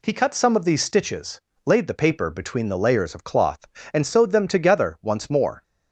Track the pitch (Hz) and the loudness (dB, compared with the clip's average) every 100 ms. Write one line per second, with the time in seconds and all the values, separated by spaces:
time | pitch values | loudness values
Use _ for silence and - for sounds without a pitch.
0 | - 208 269 - 247 220 170 147 - - | -6 0 -2 2 2 2 2 0 2 0
1 | - 85 - - _ _ - 165 160 - | -2 -10 -10 -18 _ _ 0 2 0 0
2 | 156 156 82 78 - 123 110 92 110 120 | 0 0 -4 -4 -6 -4 -2 0 2 2
3 | 85 - - 127 82 - _ - - 151 | 0 -8 -4 0 0 -2 _ -20 -6 -4
4 | 147 226 233 208 190 190 165 190 92 80 | 0 2 2 2 0 0 2 2 0 -4
5 | 107 107 - 143 95 - _ _ _ | -4 -4 0 0 0 -4 _ _ _